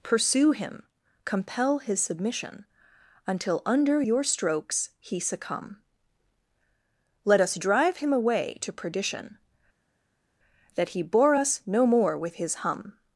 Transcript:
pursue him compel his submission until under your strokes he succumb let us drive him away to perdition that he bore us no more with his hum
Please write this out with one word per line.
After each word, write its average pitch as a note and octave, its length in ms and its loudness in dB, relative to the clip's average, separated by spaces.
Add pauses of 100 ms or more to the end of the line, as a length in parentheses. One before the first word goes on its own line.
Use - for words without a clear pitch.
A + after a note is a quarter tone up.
pursue C4 480 2
him - 320 -6 (420)
compel B3 540 -2
his G3+ 220 -2
submission G3 640 -6 (640)
until F#3 380 -2
under C#4+ 360 2
your B3+ 240 2
strokes - 680 -2 (100)
he F3+ 200 -6
succumb - 640 -8 (1400)
let G3+ 160 6
us F3+ 140 0
drive A3+ 420 2
him C#4+ 160 0
away A#3 480 0
to - 100 -8
perdition - 680 -8 (1400)
that F3 160 -2
he F3+ 120 -4
bore B3+ 320 4
us C#4 320 0
no A3+ 220 2
more A3 300 4
with E3 180 -6
his E3+ 200 -4
hum - 440 -6 (160)